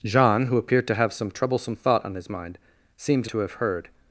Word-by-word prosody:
Jean, 125 +1 +5
who 125 0 +2
appeared 125 +2 +2
to 115 - +1
have 115 -2 +2
some 110 -3 -5
troublesome 125 +1 -2
thought - - +2
on 100 - -8
his 90 -1 -11
mind, 90 0 -9 0.4
seemed 130 -6 0
to 110 - -4
have 100 -3 -3
heard. - - -3
115 Hz, 220 wpm, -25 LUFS, 100-125 Hz, 0.4 s, Jean